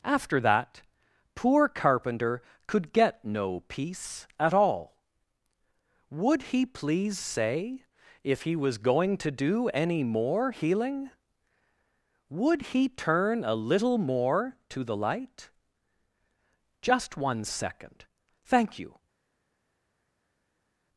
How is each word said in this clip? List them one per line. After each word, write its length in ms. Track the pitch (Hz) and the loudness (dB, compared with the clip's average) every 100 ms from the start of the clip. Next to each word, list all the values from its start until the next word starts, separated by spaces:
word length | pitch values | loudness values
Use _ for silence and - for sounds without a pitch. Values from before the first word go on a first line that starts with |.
After 360 | - 277 - 139 | 0 -2 0 2
that, 400 | 117 107 123 - _ _ _ _ _ | 4 4 0 -20 _ _ _ _ _
poor 320 | - 247 285 294 | -2 4 4 4
Carpenter 760 | - 147 127 127 117 117 123 - _ - | 2 2 2 0 -2 -2 -2 -8 _ -2
could 260 | 208 160 | -2 2
get 300 | 220 220 - | 4 4 2
no 380 | 107 104 98 90 | -6 -2 -2 -4
peace 640 | _ - 151 185 - - - - | _ -8 -8 -8 -12 -14 -16 -2
at 140 | 160 | 2
all. 500 | 190 196 95 78 _ _ _ _ _ _ _ _ _ _ _ _ | 4 4 0 -8 _ _ _ _ _ _ _ _ _ _ _ _
Would 340 | 147 226 311 - | -2 2 0 0
he 160 | 254 | 0
please 540 | 254 - 143 165 208 196 | 0 -2 -2 0 -2 -4
say 640 | - - 110 143 220 262 _ _ - _ | -6 -2 0 -2 -6 -10 _ _ -20 _
if 200 | 139 135 | -2 -2
he 120 | 160 | 0
was 220 | 165 139 110 | 0 0 2
going 400 | 120 139 185 196 | 2 4 2 0
to 140 | 156 | -4
do 360 | 131 139 214 247 | -2 0 0 0
any 340 | 131 170 170 | 0 0 0
more 480 | 123 110 120 190 262 | 0 0 0 0 -2
healing? 600 | - 156 196 247 277 269 _ _ _ _ _ _ _ _ _ _ _ _ | -2 -2 0 -2 -6 -10 _ _ _ _ _ _ _ _ _ _ _ _
Would 440 | 156 277 330 240 | -2 0 0 0
he 160 | 262 262 | 0 0
turn 540 | - - 165 202 233 | -2 0 2 2 0
a 120 | 120 | -2
little 420 | 113 110 190 240 240 | -2 0 2 2 2
more 600 | 147 127 123 170 254 - _ | 0 0 2 0 -2 -12 _
to 140 | 135 | -8
the 140 | 123 104 | -4 -2
light 520 | 104 190 262 - - _ _ _ _ _ _ _ _ _ _ _ _ _ | -2 -2 -8 -16 -20 _ _ _ _ _ _ _ _ _ _ _ _ _
just 340 | - 247 - | 0 0 0
one 280 | - 139 113 | -4 -2 -2
second, 640 | 104 - 95 - - _ - _ _ _ | -6 -6 -6 -8 -20 _ -20 _ _ _
thank 360 | - 247 220 - | 2 2 2 -6
you. 220 | - - _ _ _ _ _ _ _ _ _ _ _ _ _ _ _ _ _ _ _ | -14 -16 _ _ _ _ _ _ _ _ _ _ _ _ _ _ _ _ _ _ _